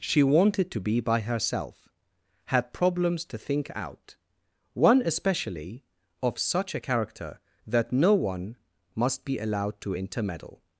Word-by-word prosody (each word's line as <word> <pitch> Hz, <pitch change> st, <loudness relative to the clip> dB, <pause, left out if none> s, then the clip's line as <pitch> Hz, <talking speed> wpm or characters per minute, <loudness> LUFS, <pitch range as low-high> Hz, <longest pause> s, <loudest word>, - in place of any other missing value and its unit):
She 150 Hz, -, +4 dB
wanted 185 Hz, +6 st, +4 dB
to 110 Hz, -, -4 dB
be 110 Hz, +5 st, +1 dB
by 115 Hz, 0 st, +1 dB
herself; 115 Hz, 0 st, -3 dB, 0.6 s
had 125 Hz, -1 st, 0 dB
problems 175 Hz, -2 st, +1 dB
to 120 Hz, -, -9 dB
think 140 Hz, +6 st, -3 dB
out, -, -, -9 dB, 0.6 s
one 250 Hz, +2 st, +6 dB
especially, 135 Hz, -, -2 dB, 0.4 s
of 125 Hz, -, -1 dB
such 190 Hz, +2 st, 0 dB
a -, -, -2 dB
character 120 Hz, -5 st, -4 dB, 0.3 s
that 115 Hz, +1 st, +1 dB
no 170 Hz, +12 st, +5 dB
one 95 Hz, -, -2 dB, 0.4 s
must 120 Hz, +4 st, 0 dB
be 135 Hz, -1 st, -2 dB
allowed 105 Hz, -1 st, -3 dB
to 95 Hz, -, -4 dB
intermeddle. 95 Hz, -1 st, -6 dB
125 Hz, 140 wpm, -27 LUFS, 105-165 Hz, 0.6 s, one